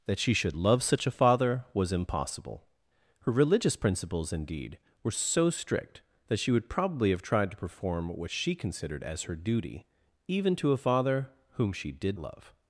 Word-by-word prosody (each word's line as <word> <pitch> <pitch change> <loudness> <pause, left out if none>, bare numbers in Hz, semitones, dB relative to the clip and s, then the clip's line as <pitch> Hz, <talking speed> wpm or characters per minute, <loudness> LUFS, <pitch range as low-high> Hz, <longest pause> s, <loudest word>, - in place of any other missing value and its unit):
That - - -1
she - - +3
should 75 - +1
love 105 +10 +4
such 140 +1 +2
a - - +2
father 125 0 +4
was 95 -2 0
impossible. 90 -1 -4 0.6
Her - - 0
religious 150 - +4
principles, 90 -6 -2
indeed, 80 -3 -7 0.2
were - - -1
so 170 0 +3
strict 170 - -4 0.3
that 110 - 0
she 130 - +1
would 120 -1 +2
probably 155 - +1
have 90 -2 +1
tried 100 -1 +1
to 105 - -13
perform 85 -2 -5
what 85 -1 -8
she 175 0 -1
considered 105 - -7
as 80 - -5
her 90 - -7
duty, 110 +8 -3 0.4
even 190 0 +2
to 150 -4 +2
a 135 - +4
father 130 +1 +1 0.2
whom 110 -6 0
she 75 -5 -7
did 95 +9 -4
love. - - -13
110 Hz, 180 wpm, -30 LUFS, 90-135 Hz, 0.6 s, love